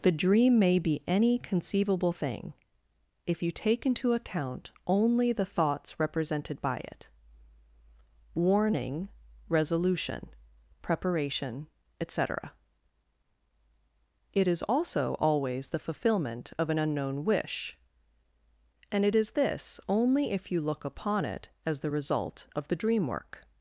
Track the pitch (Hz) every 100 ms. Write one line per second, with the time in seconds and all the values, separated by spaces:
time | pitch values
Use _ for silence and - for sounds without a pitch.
0 | - 156 185 208 254 233 185 180 165 147
1 | - 190 233 240 - 175 - 196 202 185
2 | 175 170 143 110 156 - _ _ _ _
3 | _ _ - 170 170 - 214 240 262 240
4 | 247 233 - 180 131 127 - _ - 196
5 | 233 240 240 226 190 - 151 143 - -
6 | 156 165 156 151 - 143 139 127 - -
7 | - _ - - - - _ _ - -
8 | _ _ _ 165 175 202 214 165 117 147
9 | 196 - - - - 160 156 165 180 175
10 | - - - - - _ _ _ - 165
11 | 185 175 143 - 135 120 151 _ _ _
12 | - - 135 - 147 _ _ _ _ _
13 | _ _ _ _ _ _ _ _ _ _
14 | _ _ _ 196 180 175 - 262 339 -
15 | 127 - 156 151 135 127 135 156 - 156
16 | 226 208 131 117 - - 156 156 156 147
17 | 135 139 165 208 - - - - _ _
18 | _ _ _ _ _ _ _ _ _ 202
19 | 202 220 220 - 254 - - - - 208
20 | 247 269 285 190 - 175 151 147 139 -
21 | 208 208 120 90 - _ - 147 151 147
22 | 143 131 90 - - - 143 170 220 226
23 | 143 82 - - - _